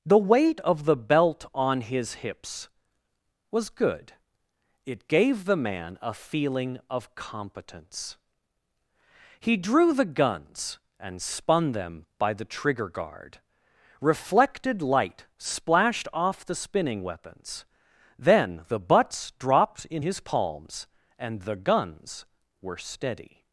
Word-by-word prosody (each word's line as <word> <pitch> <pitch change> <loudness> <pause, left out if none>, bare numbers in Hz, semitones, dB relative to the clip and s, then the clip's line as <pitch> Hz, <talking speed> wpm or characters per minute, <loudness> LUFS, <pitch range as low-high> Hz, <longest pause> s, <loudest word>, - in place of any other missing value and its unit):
The 205 0 +6
weight 300 +7 +5
of 165 -5 0
the 160 -1 +5
belt 155 +7 +3
on 135 -1 +1
his 120 -1 -5
hips - - -9 0.8
was 225 -1 -1
good. - - -2 0.7
It - - -11
gave 265 -8 +4
the 200 +1 +2
man 95 -4 -5
a 115 - -5
feeling 130 0 -4
of 125 -1 -7
competence. 105 -3 -11 1.2
He 230 0 +3
drew 310 - +5
the 275 -4 +2
guns 120 - -2 0.2
and 90 -2 -12
spun 160 - +1
them 85 -6 -8
by 105 +1 +1
the 110 +1 -10
trigger 145 -5 -2
guard. - - -12 0.6
Reflected 210 - +2
light 130 -2 0
splashed 185 +8 +2
off 180 +4 -1
the 180 - -5
spinning 150 - -2
weapons. 90 - -11 0.5
Then 85 -2 +4
the 115 - -2
butts 90 - +3
dropped 210 +12 +3
in 160 -2 -6
his 185 +5 -3
palms, 75 0 -5 0.3
and 115 -4 -7
the 105 +2 -5
guns 90 -3 -2 0.3
were - - -10
steady. - - -8
135 Hz, 120 wpm, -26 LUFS, -, 1.2 s, The